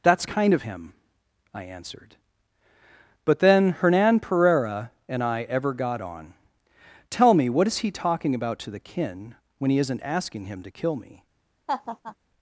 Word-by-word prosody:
"That's 175 0 +5
kind 205 -2 +2
of 145 - 0
him," 95 -7 -13 0.6
I 100 -2 -11
answered, 90 -1 -16 1.1
"but, 155 -1 +3
then, 195 0 +7
Hernan 185 +7 +4
Pereira 140 - +1 0.2
and 125 -1 -4
I 115 0 -2
ever 130 +3 -3
got 120 -3 -5
on. 85 -4 -13 0.8
Tell 240 -1 +6
me 135 -7 +3
what 175 - +2
is 225 - -1
he 220 -4 -3
talking 170 -6 -2
about 115 -2 -5
to - - -11
the - - -12
kin 105 +6 -9 0.2
when 135 -1 -1
he 135 - +2
isn't 130 -4 -3
asking 140 - -6
him 95 -2 -12
to 100 - -17
kill 165 -2 -4
me." 120 - -16
135 Hz, 160 wpm, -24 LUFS, 110-175 Hz, 1.1 s, then